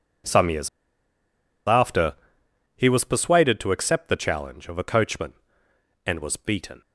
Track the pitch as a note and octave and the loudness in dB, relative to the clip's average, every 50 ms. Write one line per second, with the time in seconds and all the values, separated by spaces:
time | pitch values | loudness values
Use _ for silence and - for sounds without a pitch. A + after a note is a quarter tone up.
0 | _ _ _ _ _ - - - F2+ E2+ D#2+ D2+ D2 - _ _ _ _ _ _ | _ _ _ _ _ 2 2 2 2 2 -2 -4 -8 -10 _ _ _ _ _ _
1 | _ _ _ _ _ _ _ _ _ _ _ _ _ G#2 A2+ B2 B2 - - F#2 | _ _ _ _ _ _ _ _ _ _ _ _ _ 2 4 4 2 2 2 0
2 | E2+ D2+ - _ _ _ _ _ _ _ _ _ _ _ _ _ B2+ B2+ B2 B2 | 0 0 -2 _ _ _ _ _ _ _ _ _ _ _ _ _ 2 4 4 2
3 | - _ B2+ A#2 - - E3+ E3+ D#3+ C3 A2 - - G2 F#2 - - - - - | 0 _ -2 -2 2 4 4 4 6 4 2 0 0 -2 -2 -2 0 -2 -2 -2
4 | _ _ - - - - E2 D2+ C#2+ C#2 C2 C#2+ - - E2+ E2+ F2+ - - A2+ | _ _ -4 -2 -2 -4 -4 -4 -6 -10 -14 -16 -14 -10 -8 -8 -6 0 0 0
5 | G#2+ - - - D#2+ C2+ _ _ _ _ _ _ _ _ _ _ _ _ _ _ | 0 0 -4 -8 -8 -10 _ _ _ _ _ _ _ _ _ _ _ _ _ _
6 | _ - F2 D#2 D2+ D2 - - _ - G#2+ F2+ - - C2+ A#1+ _ _ | _ -4 -4 -4 -4 -8 -8 -6 _ -4 -4 -4 -6 -12 -18 -20 _ _